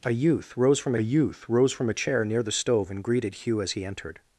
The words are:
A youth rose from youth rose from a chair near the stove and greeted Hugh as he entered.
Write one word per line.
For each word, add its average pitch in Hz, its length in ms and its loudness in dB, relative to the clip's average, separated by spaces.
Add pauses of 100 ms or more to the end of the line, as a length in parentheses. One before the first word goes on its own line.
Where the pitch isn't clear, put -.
A 123 80 -2
youth 123 460 0
rose 135 220 4
from 131 220 -2
youth 123 480 0
rose 123 240 4
from 117 180 -2
a 107 40 0
chair 123 300 0
near 110 180 0
the 107 120 -4
stove 107 360 0
and 95 140 -8
greeted 113 320 -2
Hugh 110 260 -2
as 92 120 -4
he 98 100 -6
entered. 95 380 -12 (180)